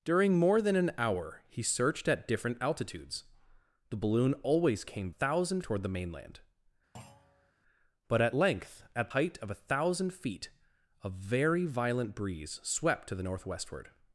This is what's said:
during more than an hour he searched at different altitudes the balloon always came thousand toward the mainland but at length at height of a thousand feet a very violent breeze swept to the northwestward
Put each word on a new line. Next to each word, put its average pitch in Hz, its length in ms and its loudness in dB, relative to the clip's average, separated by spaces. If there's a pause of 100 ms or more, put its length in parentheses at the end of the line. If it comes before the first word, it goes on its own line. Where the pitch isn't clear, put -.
during 185 360 4
more 196 240 6
than 202 120 2
an 180 220 2
hour 95 500 -2
he - 140 -8
searched - 460 0
at 120 200 0
different 120 320 -2
altitudes 120 680 -6 (680)
the 107 100 -6
balloon 117 400 4
always 151 420 2
came 95 280 -8
thousand 175 520 -2
toward 104 180 -2
the 95 160 -4
mainland 85 440 -8 (1700)
but 117 140 4
at 117 140 2
length 139 500 0 (140)
at 117 160 -2
height 160 300 0
of 101 80 -8
a - 100 -8
thousand 170 500 0
feet - 380 -8 (540)
a 98 80 -4
very 131 560 0
violent 120 480 -2
breeze 87 480 -6
swept - 460 -2
to 101 60 -4
the 92 140 -4
northwestward 90 600 -8 (240)